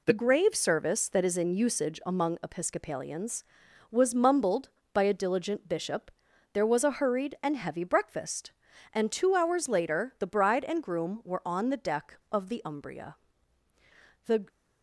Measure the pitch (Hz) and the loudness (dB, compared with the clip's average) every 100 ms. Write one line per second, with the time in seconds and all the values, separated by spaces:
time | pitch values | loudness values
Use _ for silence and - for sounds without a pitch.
0 | - 214 240 277 415 - - 156 151 208 | 2 2 4 4 4 2 0 0 0 -2
1 | - 196 180 175 175 185 240 - 151 156 | -2 0 0 0 -2 0 -2 0 -4 -4
2 | - 180 170 170 170 - 165 170 - 135 | -4 -2 -2 -2 -8 -8 -8 -8 -8 -8
3 | 143 151 226 - _ _ - - - 226 | -8 -8 -8 -10 _ _ -20 -20 -2 2
4 | 254 240 247 277 202 226 - _ _ 208 | 4 6 4 4 2 0 -4 _ _ 2
5 | 202 196 190 185 180 208 160 180 - 185 | 2 2 0 -2 -2 -6 -4 -6 -4 -8
6 | - _ _ _ _ 202 220 240 285 254 | -8 _ _ _ _ 0 2 4 2 2
7 | 269 247 277 - 285 285 170 165 180 330 | 0 0 -4 -4 -2 -2 -4 -4 2 0
8 | - - - - - _ _ - - 214 | 0 -8 -8 -10 -12 _ _ -20 -6 -2
9 | 220 - 370 381 339 349 277 196 165 160 | 0 2 2 4 2 0 2 0 2 -2
10 | 247 _ 190 208 196 247 - 330 277 170 | -2 _ -2 2 4 2 0 -4 -2 -2
11 | 165 220 180 180 - 180 240 277 196 147 | -2 -6 -6 -6 -2 -2 0 -2 -2 -4
12 | - - _ 208 190 240 156 147 135 123 | -6 -20 _ -4 -2 -8 -6 -10 -12 -14
13 | - - _ _ _ _ _ _ _ - | -16 -18 _ _ _ _ _ _ _ -20
14 | - _ - 220 196 _ _ _ | -20 _ -2 -2 -2 _ _ _